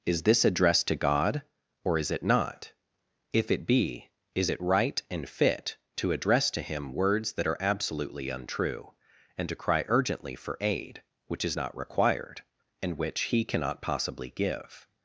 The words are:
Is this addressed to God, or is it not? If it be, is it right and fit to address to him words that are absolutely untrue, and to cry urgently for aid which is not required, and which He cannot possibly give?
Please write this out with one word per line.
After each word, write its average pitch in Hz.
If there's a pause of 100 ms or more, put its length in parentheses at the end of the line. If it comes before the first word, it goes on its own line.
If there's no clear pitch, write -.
Is 85
this 113
addressed 90
to 82
God, 76 (400)
or 82
is 78
it 85
not? - (640)
If 110
it 87
be, 90 (240)
is 92
it 85
right 95
and 78
fit - (220)
to 87
address 107
to 82
him 73
words 98
that 80
are 78
absolutely 76
untrue, 65 (440)
and 87
to 85
cry 80
urgently 104
for -
aid 101 (280)
which 85
is 80
not 69
required, - (400)
and 87
which 78
He 117
cannot 73
possibly 67
give? - (180)